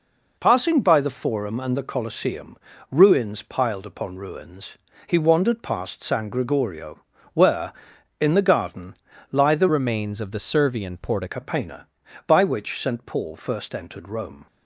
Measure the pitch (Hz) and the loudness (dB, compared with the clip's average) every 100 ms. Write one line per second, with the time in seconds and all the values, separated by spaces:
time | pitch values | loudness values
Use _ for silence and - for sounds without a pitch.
0 | _ _ _ _ 190 247 330 320 180 156 | _ _ _ _ 2 2 4 2 4 4
1 | 139 - 139 110 104 113 131 127 - 131 | 2 -4 -4 -2 -4 -4 -2 -4 -2 -6
2 | 113 - 135 78 76 - - - - 139 | -6 -4 -4 -4 -12 -20 -20 -20 -4 6
3 | 202 156 110 104 - - 123 98 98 - | 8 8 2 -8 -8 -2 -2 -2 -10 -8
4 | 98 92 95 76 73 92 - - _ _ | -8 -6 -8 -10 -12 -16 -18 -20 _ _
5 | - 175 156 165 196 226 - 101 92 - | -2 2 4 4 2 -2 -4 -4 -4 -10
6 | - 120 107 123 123 143 113 80 78 76 | -4 -2 -2 -4 0 0 0 -6 -12 -14
7 | _ _ _ - 175 90 87 - - - | _ _ _ 2 4 4 -6 -10 -20 -20
8 | _ _ 151 180 190 139 90 92 90 - | _ _ 2 2 4 2 2 -10 -14 -18
9 | _ - _ 135 143 156 185 151 123 110 | _ -20 _ 2 4 4 2 2 0 -2
10 | 104 104 101 104 - 156 143 120 95 90 | -4 -4 -6 -2 0 2 2 -2 -8 -8
11 | - 107 90 123 139 156 87 - - _ | -4 -4 -4 -10 -4 -4 -4 -12 -18 _
12 | _ - - 160 196 117 - - 135 120 | _ -20 2 4 4 0 -4 -6 -4 -4
13 | - 139 85 78 - 107 - 101 85 95 | -6 -6 -6 -8 -6 -6 -6 -10 -10 -14
14 | 87 110 85 71 - _ | -10 -8 -10 -14 -20 _